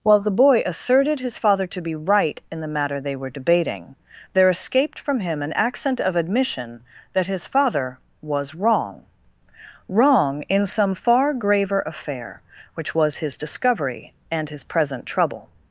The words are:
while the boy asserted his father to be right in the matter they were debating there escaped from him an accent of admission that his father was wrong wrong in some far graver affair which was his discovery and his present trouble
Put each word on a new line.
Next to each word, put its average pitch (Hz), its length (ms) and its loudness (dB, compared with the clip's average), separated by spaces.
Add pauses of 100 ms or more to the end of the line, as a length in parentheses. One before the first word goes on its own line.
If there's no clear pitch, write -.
while 208 180 6
the 202 100 0
boy 247 340 6
asserted 269 540 2
his 254 180 -6
father 196 300 2
to 180 140 -8
be 165 120 -6
right 160 480 0 (100)
in 165 80 -8
the 156 140 -6
matter 143 280 -2
they 139 140 -4
were 131 140 -8
debating 131 680 0 (380)
there 185 160 6
escaped 254 480 0
from 269 220 -2
him 165 240 -2
an 147 100 -4
accent 254 480 -2
of 175 140 0
admission 165 680 -2 (300)
that 190 140 0
his 190 180 -4
father 160 540 0 (200)
was 143 360 -4
wrong 165 500 0 (800)
wrong 185 640 2
in 202 160 2
some 196 300 2
far 269 400 2
graver 202 460 0
affair 123 600 -10 (320)
which - 220 -8
was 151 220 2
his 151 200 -2
discovery 165 800 -2 (160)
and 156 180 -4
his 147 140 -10
present 143 420 -2
trouble 135 460 -2 (180)